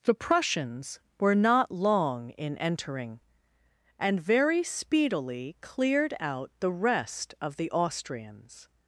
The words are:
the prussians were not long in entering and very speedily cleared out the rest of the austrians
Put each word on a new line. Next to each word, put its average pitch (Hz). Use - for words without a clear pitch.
the 233
prussians 139
were 202
not 233
long 170
in 147
entering 135
and 196
very 269
speedily 151
cleared 269
out 135
the 185
rest 180
of 147
the 165
austrians 117